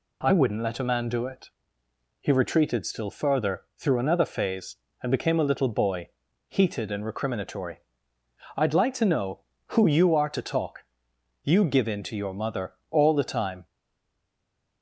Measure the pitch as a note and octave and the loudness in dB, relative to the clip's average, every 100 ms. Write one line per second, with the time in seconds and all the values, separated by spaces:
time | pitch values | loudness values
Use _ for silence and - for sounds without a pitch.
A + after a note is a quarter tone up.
0 | _ _ - F#3 B2 G#2 A#2 A2 B2 A#2+ | _ _ 2 4 4 2 -4 -2 -2 0
1 | A#2+ A#2+ B2 C3+ - _ _ _ _ _ | 0 -2 -4 -8 -20 _ _ _ _ _
2 | _ _ - C3 B2 D#3 D3+ A#2 - - | _ _ 0 2 4 2 2 0 -4 -6
3 | G#2 - D3 C#3 G#2 F#2 _ _ C#3+ B2 | -8 -4 0 0 0 -4 _ _ 0 0
4 | C3 E3+ C#3 - G2 F#2+ - - _ _ | 2 0 0 0 -4 -4 -10 -18 _ _
5 | B2 B2+ D#3+ E3 C#3+ C#3 C3 G#2+ G2+ F#2 | -2 0 2 2 0 0 0 0 0 -2
6 | E2+ _ _ _ _ - F#3+ - G#2 G#2 | -10 _ _ _ _ 0 2 0 -4 -4
7 | A2 - C#3 A#2 F#2+ G#2 F2 D#2+ _ _ | -6 -4 -4 -4 -6 -6 -6 -8 _ _
8 | _ _ _ _ - - D#3 D#3 B3 - | _ _ _ _ -12 -2 0 2 0 0
9 | G#3+ C#3 G2 F#2 _ _ _ - G#3 D3 | 0 2 -2 -8 _ _ _ 2 4 4
10 | F3+ D#3 D3 - - B2+ F#2 - _ _ | 4 2 0 -4 -4 -4 -6 -12 _ _
11 | _ _ _ _ C3+ F#3 F3 C3 A2+ G#2 | _ _ _ _ 2 4 4 2 0 -4
12 | - G#2+ G2+ F#2+ A2 G2 F#2 _ _ D#3+ | -6 -6 -4 -4 -4 -4 -6 _ _ 2
13 | D3+ D3+ C3+ B2 G2 F#2 F2 _ _ _ | 4 2 -2 -4 -4 -6 -18 _ _ _
14 | _ _ _ _ _ _ _ _ | _ _ _ _ _ _ _ _